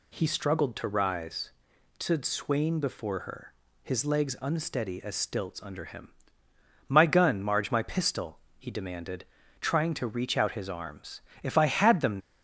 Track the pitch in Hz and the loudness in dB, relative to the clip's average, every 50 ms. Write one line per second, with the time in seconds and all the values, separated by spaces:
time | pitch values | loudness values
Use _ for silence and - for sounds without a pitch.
0 | _ _ - - 165 151 - - - 143 160 156 151 127 113 - - 104 101 104 | _ _ -2 -2 0 0 0 -2 0 0 2 2 2 0 0 -4 -6 -2 0 2
1 | 98 95 92 87 82 85 - - - - _ _ _ _ _ _ _ _ _ _ | 2 2 0 -2 -4 -6 -8 -10 -10 -10 _ _ _ _ _ _ _ _ _ _
2 | - - 170 147 - - - - - - 143 143 151 160 165 160 143 127 - - | -2 0 0 0 0 -4 -6 -6 -2 0 0 2 2 2 0 0 -2 -2 -4 -4
3 | - 104 95 90 - - - - - - _ _ _ _ _ _ _ - 135 117 | -4 -4 -4 -4 -4 -8 -10 -12 -14 -20 _ _ _ _ _ _ _ -2 -2 -2
4 | 135 147 147 147 151 135 127 - 127 139 160 160 156 - - 131 110 98 90 98 | 0 0 0 0 0 -2 -4 -6 -4 -2 -2 -2 -4 -4 -4 -4 -4 -4 -6 -6
5 | - 104 98 - - - - 113 98 92 - - 107 101 95 90 85 - - 87 | -8 -8 -6 -6 -6 -2 -2 -4 -4 -4 -8 -12 -12 -10 -10 -10 -10 -10 -12 -14
6 | 82 - - - _ _ _ _ _ _ _ _ _ _ _ _ _ _ 135 151 | -16 -16 -20 -20 _ _ _ _ _ _ _ _ _ _ _ _ _ _ 6 6
7 | 170 156 - 175 180 156 113 98 98 104 104 104 101 - 127 113 113 - - 185 | 6 8 8 6 6 6 4 2 0 2 2 2 2 2 0 0 0 0 -2 -2
8 | 180 - - 113 90 80 - - - _ _ - - 120 101 104 95 92 90 87 | -2 0 -2 -2 -6 -6 -10 -16 -20 _ _ -12 -12 -8 -6 -6 -6 -6 -6 -6
9 | 85 95 92 90 - _ _ _ _ - _ _ - - - 156 156 170 156 - | -6 -8 -8 -8 -10 _ _ _ _ -20 _ _ -4 0 0 2 2 0 -2 -2
10 | 131 113 107 120 123 - - 135 110 - - 113 95 95 90 85 85 76 73 71 | -4 -4 -2 -4 -4 0 2 2 2 2 0 -4 -6 -6 -6 -6 -8 -8 -10 -12
11 | - - - - - _ - - - 139 - 160 156 139 - - 196 220 226 160 | -16 -16 -18 -18 -20 _ -20 -8 -8 2 4 4 4 4 2 4 6 6 6 6
12 | - 113 104 98 - _ _ _ | 2 0 -2 -2 -8 _ _ _